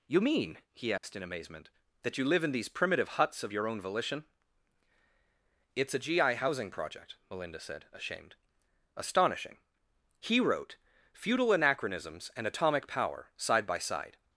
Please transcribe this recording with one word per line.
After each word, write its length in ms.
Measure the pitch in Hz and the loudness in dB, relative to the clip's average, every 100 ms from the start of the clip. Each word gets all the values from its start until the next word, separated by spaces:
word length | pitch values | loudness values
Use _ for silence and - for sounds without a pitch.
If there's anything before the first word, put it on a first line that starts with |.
| _ | _
"You 140 | 160 | 4
mean," 360 | 240 311 92 78 _ | 4 2 -2 -8 _
he 200 | - 117 | -6 -2
asked 220 | 98 - | -2 -4
in 80 | 101 | -8
amazement, 460 | 90 87 80 80 78 _ _ _ | -8 -8 -10 -16 -18 _ _ _
"that 140 | 123 - | -6 -2
you 80 | |
live 180 | 135 156 | 2 2
in 80 | 160 | 2
these 180 | 127 104 | -2 -4
primitive 500 | - 185 165 101 - | -2 2 2 2 2
huts 240 | 156 - | 0 0
of 100 | 107 | -4
your 160 | 104 110 | -2 -2
own 140 | 110 | -4
volition?" 440 | 95 104 - 143 156 _ _ _ _ _ _ _ _ _ _ _ _ _ _ | -4 -4 -4 -6 -10 _ _ _ _ _ _ _ _ _ _ _ _ _ _
"It's 180 | - 135 | -4 -2
a 60 | 135 | -2
G 220 | 120 170 | 0 4
I 140 | 139 | 4
housing 360 | 117 135 135 101 | 2 -2 -2 -4
project," 460 | 92 78 95 90 - _ | -6 -8 -8 -18 -20 _
Melinda 300 | 95 87 80 | -10 -8 -10
said, 280 | - 73 - | -10 -12 -12
ashamed. 440 | - - 85 80 - _ _ _ _ _ - | -12 -10 -10 -12 -20 _ _ _ _ _ -10
"Astonishing." 640 | - 185 180 92 - - _ _ _ _ _ _ | 0 4 4 2 -8 -16 _ _ _ _ _ _
He 200 | - 240 | 2 4
wrote: 360 | 190 80 71 - _ _ _ | 4 2 -2 -16 _ _ _
Feudal 380 | - 190 254 247 | -8 0 2 4
anachronisms 760 | 185 151 135 107 90 78 82 - - | 6 4 4 -2 -4 -8 -12 -12 -4
and 100 | 110 | -4
atomic 400 | - 160 143 - | 2 2 2 -2
power, 460 | 135 98 71 - - | -2 -2 -2 -14 -8
side 300 | - 113 101 | 2 2 2
by 140 | 87 | -4
side. 380 | - 80 - - _ | -2 -6 -6 -16 _